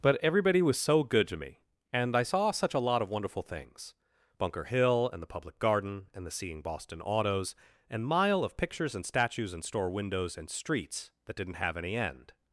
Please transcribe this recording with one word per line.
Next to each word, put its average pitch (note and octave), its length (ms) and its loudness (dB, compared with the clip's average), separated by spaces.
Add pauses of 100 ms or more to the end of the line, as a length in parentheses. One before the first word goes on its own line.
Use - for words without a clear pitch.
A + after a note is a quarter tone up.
But C#3 220 6
everybody F3+ 380 4
was D3+ 180 4
so D3+ 240 4
good A2+ 240 4
to F2+ 100 -6
me, C#2 220 -12 (340)
and B2 220 2
I A#2+ 80 6
saw G3 280 2
such - 220 -2
a C#3+ 60 2
lot A#2+ 220 2
of G2 80 -2
wonderful G2 340 -4
things - 500 -12 (440)
Bunker F2 260 -2
Hill, B2 480 2
and E2+ 100 -10
the D#2+ 60 -10
Public D#2+ 320 -12
Garden, G2 560 0
and F#2+ 100 -10
the E2+ 60 -8
Seeing D#2+ 300 -8
Boston D#2+ 400 -10
autos, G2+ 540 0 (340)
and A2+ 180 -4
mile F#3 380 2
of G2 100 -8
pictures D#3+ 400 -2
and F#2 100 -6
statues A#2 480 0
and E2 120 -10
store F#2+ 260 -2
windows F#2+ 460 -2
and D#2+ 120 -12
streets - 640 -6 (140)
that - 100 -12
didn't F2+ 200 -6
have E2+ 200 -2
any F2 220 -4
end. D2 360 -6 (200)